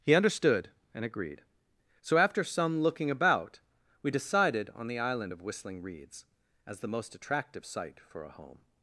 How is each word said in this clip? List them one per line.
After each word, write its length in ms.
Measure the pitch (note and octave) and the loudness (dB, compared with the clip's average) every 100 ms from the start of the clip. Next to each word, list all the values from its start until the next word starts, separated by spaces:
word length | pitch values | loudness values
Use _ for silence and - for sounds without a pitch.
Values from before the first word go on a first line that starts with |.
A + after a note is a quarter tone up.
He 120 | - | 6
understood 540 | D#3+ G#3 - D#3+ G#2 - _ _ | 6 6 4 2 2 -2 _ _
and 120 | - | -8
agreed. 380 | A2+ G#2 E2 C#2+ _ _ _ _ _ _ | -6 -6 -8 -10 _ _ _ _ _ _
So 180 | - D#3+ | 2 4
after 260 | G3 G#3 | 4 2
some 380 | E3+ - E3 D#3+ | -2 0 0 2
looking 280 | D#3+ D#3+ D3 | 0 0 -4
about, 500 | C3+ F3+ A#2 E2 - _ _ _ _ | 2 4 4 0 -16 _ _ _ _
we 80 | C#3+ | -2
decided 580 | C3 - G3 F#3 A2+ G2+ | -2 2 4 4 2 -4
on 120 | - A#2 | -8 -6
the 120 | A#2+ | -2
island 340 | B2 B2 G2 | -2 -2 -6
of 120 | F2 | -6
Whistling 400 | F#2 - G2+ F#2 | -8 -8 -10 -10
Reeds 440 | F#2 E2 C#2 - _ _ _ _ - | -10 -12 -16 -20 _ _ _ _ -16
as 140 | G#2 | -10
the 80 | A2 | -6
most 260 | A2+ - | -6 -8
attractive 500 | - - C#3+ - F#2+ | -16 -4 -4 -4 -14
site 360 | - G#2+ E2 - | -10 -8 -8 -12
for 240 | - E2+ | -16 -14
a 80 | D2+ | -14
home." 320 | - C#2+ C2+ _ _ | -16 -20 -20 _ _